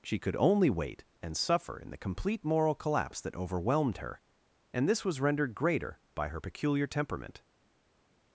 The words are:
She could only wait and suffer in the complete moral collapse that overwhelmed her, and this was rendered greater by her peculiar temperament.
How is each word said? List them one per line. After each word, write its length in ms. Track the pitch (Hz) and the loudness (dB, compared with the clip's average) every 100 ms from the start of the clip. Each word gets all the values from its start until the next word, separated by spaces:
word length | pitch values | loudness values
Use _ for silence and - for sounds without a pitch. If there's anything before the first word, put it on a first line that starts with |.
She 160 | - 87 | -2 -2
could 160 | 98 | 0
only 340 | - 139 208 170 | 2 4 6 4
wait 360 | 85 71 52 - _ | 2 -2 -6 -18 _
and 160 | 85 80 | -8 -4
suffer 420 | - 170 - - | 2 2 0 -12
in 120 | - | -10
the 60 | 60 | -6
complete 460 | 98 90 202 220 | -6 -2 -2 -2
moral 320 | 151 160 156 | 0 2 2
collapse 460 | 147 151 147 - - | 0 0 0 -2 -6
that 140 | - | -8
overwhelmed 640 | - 90 90 92 147 139 95 | -4 -2 0 2 2 2 -2
her, 240 | 62 - _ _ _ _ _ | -8 -10 _ _ _ _ _
and 140 | 123 147 | 0 2
this 180 | 220 | 2
was 160 | 196 139 | 0 0
rendered 320 | 143 147 139 | 0 2 -2
greater 460 | 107 156 147 60 - _ | 0 0 2 -2 -10 _
by 140 | - 76 | -4 -2
her 120 | 78 | -4
peculiar 480 | 92 - 147 143 147 | -8 -2 0 2 0
temperament. 560 | 147 147 73 55 - _ _ _ _ _ _ _ _ _ | -2 -2 -4 -8 -14 _ _ _ _ _ _ _ _ _